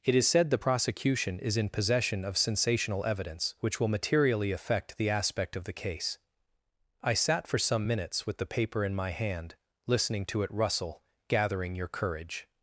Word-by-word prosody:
"It 130 - +3
is 125 -2 +7
said 170 +3 +6
the 130 - +3
prosecution 125 -5 0
is 110 0 -1
in 110 -3 0
possession 105 -2 +1
of 100 -1 -6
sensational 110 -2 +2
evidence 90 -6 -2
which 115 -2 -2
will 115 - +2
materially 110 -2 +2
affect 95 - -3
the 110 - 0
aspect 105 -2 0
of - - -6
the - - -7
case." - - -4 0.8
I - - +2
sat - - +3
for - - +1
some 110 -2 +2
minutes 115 -1 -2
with - - -5
the - - -3
paper 110 -2 -2
in 100 0 -2
my 95 -1 -3
hand, 85 -6 -5 0.3
listening 110 -4 +1
to 105 +2 -2
it 100 - -3
rustle, 105 -1 -1 0.2
gathering 95 -3 0
your 90 -1 -5
courage. 85 -5 -5
105 Hz, 180 wpm, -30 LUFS, 95-115 Hz, 0.8 s, is